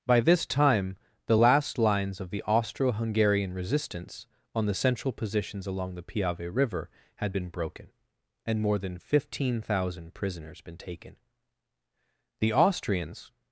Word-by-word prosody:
By 125 -1 +6
this 170 +8 +5
time 110 -10 +3 0.3
the 110 - +5
last 125 +6 +5
lines 100 -3 +1
of 95 -2 -7
the 100 - -4
Austro 115 +4 +1
Hungarian 105 -3 +2
resistance 95 -1 -4 0.3
on 110 -1 +1
the 105 - 0
central 130 +3 +1
positions 105 -3 -4
along 95 -1 -4
the 90 - -10
Piave 85 -4 -3
River 125 -8 0 0.3
had 105 -2 -3
been 90 -2 -4
broken, 85 -2 -7 0.5
and 110 -1 0
more 105 -1 +2
than 90 -2 -7
fifteen 135 -3 0
thousand 90 -5 -3
prisoners 85 -3 -7
been 85 -1 -14
taken. 90 -2 -12 1.2
The 110 0 +1
Austrians 110 - +1
105 Hz, 140 wpm, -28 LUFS, 90-115 Hz, 1.2 s, By